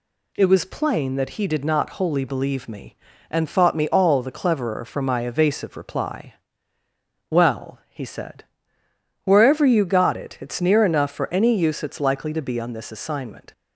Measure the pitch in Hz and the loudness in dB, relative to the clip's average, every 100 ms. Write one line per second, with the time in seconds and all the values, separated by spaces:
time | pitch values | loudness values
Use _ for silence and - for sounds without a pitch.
0 | _ _ _ - 185 185 - - 302 196 | _ _ _ 0 4 4 2 -4 0 0
1 | 135 135 135 - 196 151 143 156 - - | -2 -2 -4 -2 -2 -2 0 0 -2 -2
2 | 180 143 127 135 139 135 - 104 67 _ | -2 -2 -2 -2 -2 -4 -6 -12 -14 _
3 | _ _ _ 165 160 - 175 156 156 190 | _ _ _ -4 0 2 2 2 0 2
4 | 180 139 123 - 180 151 120 110 117 143 | 4 2 -2 -4 -2 0 -2 -6 -6 -4
5 | 135 123 120 120 156 - - - - 143 | -2 -2 -2 2 0 0 -10 -10 -8 -6
6 | 104 - - _ _ _ _ _ _ _ | -4 -8 -14 _ _ _ _ _ _ _
7 | _ _ _ 165 165 117 - - _ - | _ _ _ 2 2 0 -10 -18 _ -10
8 | 131 - - - _ _ _ _ _ _ | -10 -8 -10 -14 _ _ _ _ _ _
9 | _ _ - 196 240 294 285 226 185 180 | _ _ 2 6 6 6 4 4 4 2
10 | 175 98 - - 143 - 175 214 202 160 | 2 -2 -10 -12 -12 -2 2 4 4 2
11 | 143 - 143 185 233 214 160 147 147 - | 0 -2 -2 2 2 2 0 0 -8 -2
12 | 135 139 156 156 127 117 120 113 - 110 | -2 0 -4 -4 -4 -4 -4 -8 -10 -12
13 | - 147 123 80 - _ _ | -6 -6 -6 -12 -20 _ _